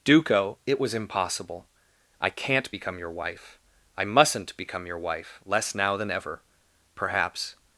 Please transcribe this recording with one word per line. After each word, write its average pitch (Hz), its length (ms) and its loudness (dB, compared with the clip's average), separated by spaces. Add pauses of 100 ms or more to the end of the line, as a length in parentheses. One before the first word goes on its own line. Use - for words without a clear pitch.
Duco, 117 600 6
it 135 140 0
was 123 140 0
impossible. 95 720 -4 (520)
I 95 100 2
can't - 420 0
become 92 300 -6
your 85 120 -6
wife. 87 480 -8 (380)
I 98 80 -2
mustn't 113 500 2
become 90 320 -8
your 87 120 -8
wife... 82 460 -6
less 101 300 0
now 98 220 2
than 104 140 -4
ever. 90 300 -6 (540)
Perhaps...." 92 640 -2 (200)